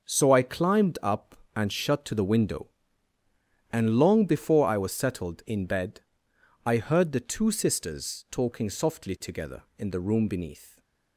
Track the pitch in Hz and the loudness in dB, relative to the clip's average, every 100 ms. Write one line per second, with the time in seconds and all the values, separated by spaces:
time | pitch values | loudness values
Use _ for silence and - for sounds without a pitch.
0 | - - 139 131 127 - 175 208 196 - | -4 2 6 6 4 -2 0 2 2 0
1 | 104 104 _ - - 113 104 - - 143 | -2 -4 _ -20 -10 -4 -4 -2 -2 -2
2 | - 107 95 113 101 76 - _ _ _ | -2 -2 2 2 2 -4 -10 _ _ _
3 | _ _ _ _ _ _ _ 117 113 113 | _ _ _ _ _ _ _ 0 2 4
4 | 165 220 185 151 - 156 131 104 95 - | 6 6 4 0 4 4 4 0 -2 -2
5 | 131 - 87 82 - 107 90 98 95 - | -4 -2 -8 -8 -6 -4 -2 -2 -4 -10
6 | _ _ _ _ _ _ 120 117 - 165 | _ _ _ _ _ _ -2 -2 2 0
7 | 175 131 - - 220 208 165 - 87 73 | 2 -2 -6 -2 0 0 -2 -2 -6 -10
8 | - - _ - 123 - 107 - 160 - | -10 -12 _ -4 -4 -2 -6 -2 -2 -2
9 | 95 92 - 90 76 64 _ - 101 90 | -10 -8 -8 -8 -10 -12 _ -10 -6 -4
10 | 90 113 107 92 80 - - _ _ _ | 0 0 0 -2 -6 -12 -20 _ _ _
11 | _ | _